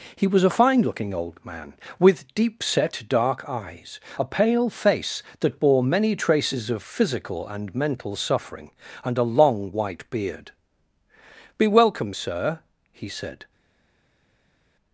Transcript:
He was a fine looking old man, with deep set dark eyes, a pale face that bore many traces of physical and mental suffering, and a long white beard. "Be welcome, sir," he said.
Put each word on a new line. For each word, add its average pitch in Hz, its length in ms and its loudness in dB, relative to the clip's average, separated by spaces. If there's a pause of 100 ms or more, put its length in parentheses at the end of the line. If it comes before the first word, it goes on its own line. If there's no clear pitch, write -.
(140)
He - 100 0
was 190 180 4
a 185 60 4
fine 247 360 4
looking 104 300 -2
old 85 320 -8
man, 80 280 -12 (260)
with 180 340 4
deep 220 300 -2
set - 460 -2
dark 127 400 0
eyes, 101 500 -12 (200)
a 131 60 -2
pale 233 440 0
face - 540 -2 (160)
that 147 200 0
bore 135 240 6
many 202 320 0
traces 139 540 0
of 110 140 -4
physical 101 640 -4
and 104 260 -8
mental 127 420 -4
suffering, - 540 -4 (340)
and 123 140 -2
a 123 60 2
long 117 480 4
white 101 400 -6
beard. 92 400 -6 (1040)
"Be 220 100 4
welcome, 208 460 4
sir," 101 480 -6 (320)
he - 160 -14
said. 76 380 -12 (1500)